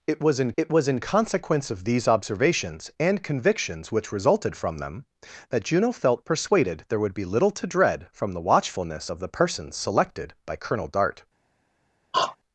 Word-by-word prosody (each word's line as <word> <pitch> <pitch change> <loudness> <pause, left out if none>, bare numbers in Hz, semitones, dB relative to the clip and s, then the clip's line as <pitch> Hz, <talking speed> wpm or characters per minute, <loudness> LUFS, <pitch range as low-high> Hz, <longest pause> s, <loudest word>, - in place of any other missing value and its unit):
It 155 - -1
was 150 -2 +3
in 130 -3 +1
it 160 - 0
was 155 -2 +3
in 130 -3 +2
consequence 190 - 0
of 90 - -7
these 120 0 0
observations 105 - +1
and 185 +5 +2
convictions 135 - -1
which 110 0 -2
resulted 100 -2 +2
from 80 -3 -5
them, 70 0 -10 0.5
that - - 0
Juno 200 +10 +2
felt 125 - +1
persuaded - - +1
there 110 - -1
would 105 -2 -1
be 100 -2 -6
little 115 - +3
to 195 - -7
dread 185 +1 +2
from 100 - -5
the 85 -2 -8
watchfulness 80 -4 +1
of - - -7
the - - -7
persons - - -1
selected - - -1
by - - -6
Colonel - - -4
Dart. - - -1
125 Hz, 170 wpm, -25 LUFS, -, 0.5 s, was